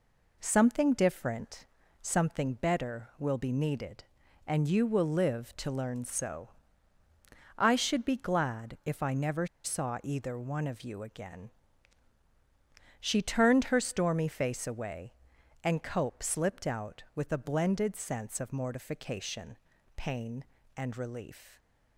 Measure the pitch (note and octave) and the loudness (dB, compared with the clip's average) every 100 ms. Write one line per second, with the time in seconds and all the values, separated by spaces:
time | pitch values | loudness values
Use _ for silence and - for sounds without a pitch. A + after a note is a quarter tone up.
0 | _ _ _ _ - G#3+ A#3 - D4 B3 | _ _ _ _ 2 6 6 6 2 6
1 | F#3 - B2 A2+ - - - _ _ _ | 4 2 -4 -4 -8 -16 -20 _ _ _
2 | - F3+ E3 - C3+ B2 E3+ E3+ B2 A#2 | 0 2 2 0 -2 0 0 0 -2 -6
3 | A2+ - C#3+ C3+ C3 B2+ D3+ C#3 - - | -12 -4 -2 0 0 0 0 0 -6 -12
4 | - _ _ _ - D3+ D3 G3 A#3 G#3+ | -20 _ _ _ 0 2 4 4 4 4
5 | D#3+ D#3 F3 A#2 A#2+ - D3 C3+ C3 B2 | 4 4 2 0 -6 -8 -4 -2 -2 -4
6 | B2 - A#2 D#2+ F#2+ - _ _ _ _ | -4 -6 -6 -8 -12 -20 _ _ _ _
7 | _ _ - - - - G#3+ B3 - C#4+ | _ _ -20 -20 -20 2 4 4 2 0
8 | A#3 C4 - F3+ C#3 A2+ A#2 - - D3 | 0 -2 2 2 2 -2 -10 -8 -6 -2
9 | C#3+ C3+ D3 D3+ F3 _ - - C3 A#2+ | 0 2 0 0 -4 _ -6 -4 -2 -4
10 | - C#3+ B2+ B2 B2 D3 D3 A#2+ B2 G2+ | -4 -4 -4 -6 -4 -2 -2 -4 -8 -8
11 | A2 - G2 E2+ G#2 _ _ _ _ _ | -10 -10 -12 -12 -16 _ _ _ _ _
12 | _ _ _ _ _ _ _ - - - | _ _ _ _ _ _ _ -20 -20 -10
13 | - G#3 - - A3+ C4 - B3+ - - | 0 0 2 4 6 6 6 2 2 0
14 | F3 D#3+ D#3+ - B2+ B2 - A2+ G#2+ E2+ | 2 2 0 0 -2 -2 -6 -6 -6 -8
15 | G2 _ - _ _ - E3+ D#3+ - F#3+ | -12 _ -20 _ _ -6 0 0 0 -2
16 | B2+ - - D3+ F3 - D3+ A2+ G#2+ - | -2 -4 -6 0 0 0 -4 -4 -6 -12
17 | - - D3 D3 C#3+ D3+ F3 G3 G#3+ - | -10 -6 -2 -4 0 2 2 2 0 -2
18 | - A#2+ G#2+ - B2+ C3+ B2+ B2 - D3+ | -6 -6 -6 -8 -4 -4 -4 -6 -8 -10
19 | - F#3+ - - - A#2 _ _ _ - | -6 -6 -6 -10 -12 -18 _ _ _ -6
20 | - B2+ A2+ A#2+ - _ _ - C3 A#2 | -4 -4 -6 -8 -12 _ _ -8 -6 -6
21 | A#2+ A#2+ G2+ - - - _ _ _ | -8 -8 -12 -18 -20 -20 _ _ _